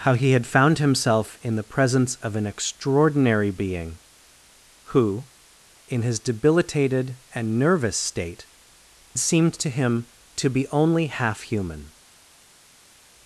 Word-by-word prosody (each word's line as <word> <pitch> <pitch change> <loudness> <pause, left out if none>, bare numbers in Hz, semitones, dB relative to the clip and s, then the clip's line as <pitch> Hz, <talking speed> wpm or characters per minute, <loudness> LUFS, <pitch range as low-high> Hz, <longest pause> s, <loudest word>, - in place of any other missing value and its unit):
How 135 -2 +3
he 135 +2 +2
had 125 -2 +3
found 145 +4 +5
himself 130 -7 +2
in 115 -3 -3
the 110 0 -7
presence 130 -1 +2
of 115 -2 -6
an 105 -1 -2
extraordinary 135 -2 +1
being, 90 -4 -7 0.9
who, 115 -2 0 0.6
in 125 -3 -3
his 115 -1 -2
debilitated 130 +1 +1 0.2
and 115 -1 -2
nervous 145 - +2
state, 85 0 -5 0.7
seemed 165 +5 +3
to 165 -1 -3
him 120 -4 -1 0.3
to 140 - 0
be 130 +1 -1
only 160 +2 +2
half 115 -4 -3
human. 80 -8 -7
125 Hz, 120 wpm, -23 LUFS, 110-140 Hz, 0.9 s, found